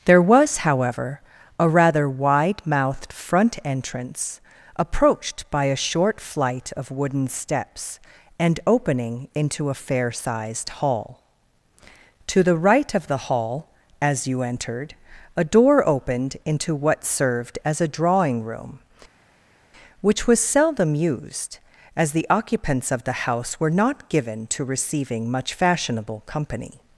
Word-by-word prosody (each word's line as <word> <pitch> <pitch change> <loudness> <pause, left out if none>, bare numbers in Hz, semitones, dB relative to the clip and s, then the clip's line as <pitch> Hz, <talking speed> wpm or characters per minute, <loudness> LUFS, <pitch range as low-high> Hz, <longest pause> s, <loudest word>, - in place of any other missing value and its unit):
There 180 0 +9
was, 265 - +6
however, 130 -2 -1 0.4
a 170 0 +5
rather 165 -3 +5
wide 140 +7 +2
mouthed 135 -3 -1
front 215 +6 +1
entrance, 130 -3 -6 0.4
approached - - 0
by 145 -1 0
a 135 0 +1
short 180 +10 +1
flight 130 -3 -4
of 135 -1 -9
wooden 135 0 -2
steps, - - -6 0.4
and 165 -2 +2
opening 140 - 0
into 150 0 -2
a 135 - -3
fair 125 -3 -2
sized 110 0 -5
hall. - - -3 1.1
To 190 - +4
the 180 -2 +4
right 210 - +4
of 200 - -1
the 140 -2 -3
hall, 125 +4 -3 0.3
as 145 -3 +1
you 130 -1 -2
entered, 125 +3 -6 0.4
a 175 - +3
door 250 - +6
opened 130 -2 -1
into 155 +2 -1
what 155 +1 0
served 125 -3 -1
as 150 0 -1
a 170 - +2
drawing 165 -6 +1
room, 115 0 -12 1.2
which 210 +5 +1
was 235 -2 +6
seldom 275 - +3
used, 150 -5 -3 0.4
as 160 -2 +2
the 160 +1 -1
occupants 180 - 0
of 130 -2 -3
the 130 -1 -3
house 120 -1 -3
were 160 -1 +1
not 220 - 0
given 110 -8 -2
to 145 - -2
receiving 130 -3 -3
much 130 0 -3
fashionable 115 -12 0
company. 150 -1 -8
145 Hz, 135 wpm, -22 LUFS, 130-175 Hz, 1.2 s, There